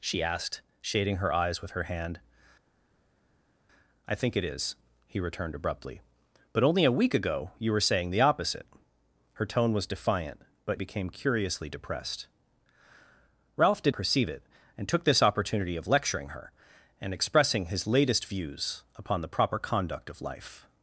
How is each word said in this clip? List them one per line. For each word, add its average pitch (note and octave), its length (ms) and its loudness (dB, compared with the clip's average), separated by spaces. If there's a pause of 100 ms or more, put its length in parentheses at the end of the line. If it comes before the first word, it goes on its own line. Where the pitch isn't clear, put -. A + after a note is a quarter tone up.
she E2+ 220 -2
asked, E2+ 380 -4 (200)
shading G2+ 360 0
her F2+ 140 0
eyes F2 300 0
with F2+ 100 -12
her F2 120 -4
hand. E2+ 360 -4 (1900)
"I G#2 80 0
think B2 180 0
it F#2 100 2
is," C#2 320 -6 (300)
he G2+ 140 -4
returned E2+ 340 -4
abruptly. D2 460 -6 (540)
"But B2+ 100 6
only E3+ 200 4
a B2+ 140 4
week B3 140 4
ago E2 460 0
you A2 120 0
were G#2+ 100 4
saying F2+ 300 2
the G#2 120 4
opposite." - 440 0 (680)
Her G#2+ 120 -2
tone A#2 260 2
was G2+ 140 0
defiant, F#2 540 -4 (240)
but G2 160 -4
became F#2 340 -4
curiously G2 600 -2
depressed. D2 600 -10 (1300)
Ralph F#3+ 280 4
did C#3+ 120 4
perceive G#2 360 0
it, C#2+ 140 -8 (340)
and G2+ 100 -6
took - 180 0
this C#3 180 6
opportunity G2+ 520 2
of D#2+ 120 -6
lecturing F#2 420 0
her, - 240 -14 (480)
and F#2+ 120 -4
expressing G#2+ 540 2
his F#2 200 -4
latest B2+ 400 4
views E2 560 -6 (140)
upon F#2 260 -2
the D#2+ 60 -6
proper G#2+ 300 0
conduct F2 500 -2
of D#2+ 120 -14
life. - 480 -10 (140)